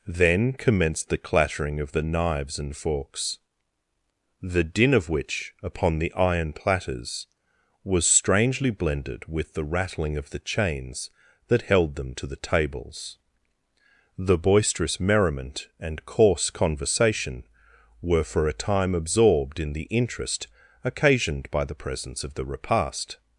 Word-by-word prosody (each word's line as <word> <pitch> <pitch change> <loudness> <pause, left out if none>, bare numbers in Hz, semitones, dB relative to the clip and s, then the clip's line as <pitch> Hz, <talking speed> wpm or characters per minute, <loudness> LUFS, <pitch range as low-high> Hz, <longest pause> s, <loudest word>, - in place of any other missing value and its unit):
Then 90 +8 +3
commenced 85 - +1
the - - 0
clattering 75 +1 0
of 75 -1 -6
the 80 - 0
knives 80 -3 -2
and 75 -1 -8
forks, 70 -3 -4 1.0
the 90 -2 0
din 110 - +4
of 95 -8 +2
which 80 - -4
upon 80 -1 -1
the 85 - -2
iron 85 -4 +1
platters 90 -13 -3 0.6
was 90 -3 +2
strangely 125 +6 +5
blended 75 - -5
with 80 0 -6
the 80 - -4
rattling 80 -2 -3
of 70 0 -9
the - - -8
chains 65 -3 -3 0.4
that 120 0 +3
held 85 -7 +3
them 65 -4 -9
to - - -8
the - - -9
tables. 75 -4 -3 1.0
The 95 -2 +2
boisterous 90 -3 +3
merriment 85 -9 +1
and 80 -1 -9
coarse - - +4
conversation 75 - 0 0.6
were 85 -2 +2
for 75 0 -1
a 75 - 0
time 95 -3 0
absorbed 80 -4 +3
in 75 -2 -4
the 80 +1 -6
interest 115 +4 -2 0.4
occasioned 125 - +2
by 75 - 0
the 70 - -9
presence 65 +2 -7
of 75 0 -11
the 65 - -5
repast. 70 0 -2
80 Hz, 135 wpm, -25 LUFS, 75-95 Hz, 1.0 s, strangely